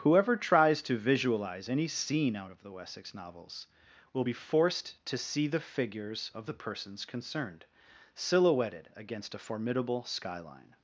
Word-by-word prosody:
Whoever 195 +10 +7
tries 155 -8 +6
to 130 -5 0
visualize 115 -5 +1
any 145 +6 +1
scene 145 -5 0
out 95 -2 -9
of 95 +1 -22
the 100 - -15
Wessex 90 -2 -12
Novels 85 -1 -13 0.5
will 130 - 0
be 125 -1 0
forced 160 +8 +1
to 130 - -3
see 145 +4 -1
the 165 +2 0
figures 110 -7 -5
of 110 0 -12
the - - -6
persons 100 -2 -8
concerned 120 - -7 0.5
"silhouetted" 165 - +3
against 105 0 -10
a - - -9
formidable 120 +2 -3
skyline. 85 - -8
120 Hz, 150 wpm, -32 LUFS, 105-150 Hz, 0.5 s, Whoever